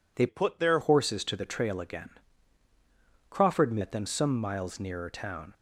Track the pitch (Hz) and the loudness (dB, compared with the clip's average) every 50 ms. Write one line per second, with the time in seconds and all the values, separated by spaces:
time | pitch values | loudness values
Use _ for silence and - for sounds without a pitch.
0 | _ _ _ - 123 120 _ - 185 - - _ 165 165 165 156 - - 151 143 | _ _ _ 0 0 0 _ -2 -2 -2 0 _ 2 2 2 2 4 6 6 6
1 | - - 110 95 - - 104 90 95 - - - 120 107 95 90 87 - - 82 | 6 2 -4 -4 -4 -4 -4 -6 -6 -8 -2 -2 0 0 -2 -4 -6 -8 -10 -12
2 | 82 - _ - _ _ _ _ _ _ _ _ _ _ _ _ _ _ _ _ | -12 -14 _ -20 _ _ _ _ _ _ _ _ _ _ _ _ _ _ _ _
3 | _ _ _ _ _ _ - - 196 185 - - 156 120 113 107 95 - - 107 | _ _ _ _ _ _ 2 4 4 4 6 4 2 2 2 -2 -4 -4 -4 -6
4 | 104 - - - 151 147 131 117 110 101 98 98 92 87 - - 98 95 90 87 | -6 -4 -2 0 0 0 2 0 -2 -2 -2 -4 -4 -6 -6 -8 -8 -6 -6 -6
5 | 87 85 - - - 101 92 80 78 87 - _ | -8 -8 -10 -10 -10 -8 -8 -10 -12 -14 -18 _